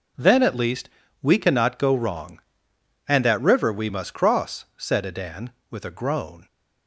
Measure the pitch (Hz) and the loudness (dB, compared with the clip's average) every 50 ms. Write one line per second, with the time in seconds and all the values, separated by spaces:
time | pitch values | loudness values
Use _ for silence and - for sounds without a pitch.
0 | _ _ _ - 123 175 240 262 262 208 - 120 120 120 123 - - - _ _ | _ _ _ 2 4 4 4 6 2 0 0 0 -2 -2 -2 -4 -8 -16 _ _
1 | _ _ _ _ - 135 165 - - 180 143 123 117 123 - - 143 135 135 123 | _ _ _ _ 2 2 2 4 4 2 2 4 2 0 0 0 0 0 2 0
2 | 117 104 87 80 78 90 87 - _ _ _ _ _ _ _ _ _ _ _ _ | 0 -4 -4 -6 -10 -12 -16 -20 _ _ _ _ _ _ _ _ _ _ _ _
3 | _ - 143 135 117 120 110 101 123 175 240 247 170 113 104 101 110 107 98 98 | _ 0 0 2 4 2 0 2 4 2 2 4 2 -2 -2 -2 -4 -4 -4 -4
4 | 90 - - - 175 208 240 208 - - - - - _ _ _ - - 135 104 | -8 -8 -4 0 2 2 2 0 -4 -6 -12 -16 -16 _ _ _ -4 -2 -2 -2
5 | 95 95 87 98 92 82 80 90 113 123 _ _ _ _ - 104 - 92 80 - | -2 -4 -8 -8 -10 -8 -10 -10 -12 -12 _ _ _ _ -12 -10 -10 -10 -10 -6
6 | 120 135 156 139 87 78 85 85 - _ _ _ _ _ _ _ _ | -6 -4 -4 -4 -6 -10 -14 -20 -20 _ _ _ _ _ _ _ _